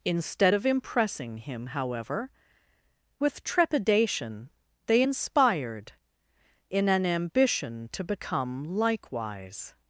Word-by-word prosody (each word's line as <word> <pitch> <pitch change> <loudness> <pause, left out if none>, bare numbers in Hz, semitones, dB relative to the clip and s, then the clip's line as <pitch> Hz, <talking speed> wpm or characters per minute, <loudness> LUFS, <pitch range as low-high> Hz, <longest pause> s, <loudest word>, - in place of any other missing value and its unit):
Instead 180 +3 +3
of 205 +4 +1
impressing 220 - 0
him, 120 0 -9
however, 130 - -4 0.9
with 290 -1 -1
trepidation, 210 - +1 0.4
they 230 +2 +5
inspired 225 - +1 0.8
in 195 +1 +1
an 190 -1 +3
ambition 170 - +1
to 190 - -5
become 135 -9 -4
likewise. 120 - -4
175 Hz, 90 wpm, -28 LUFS, -, 0.9 s, they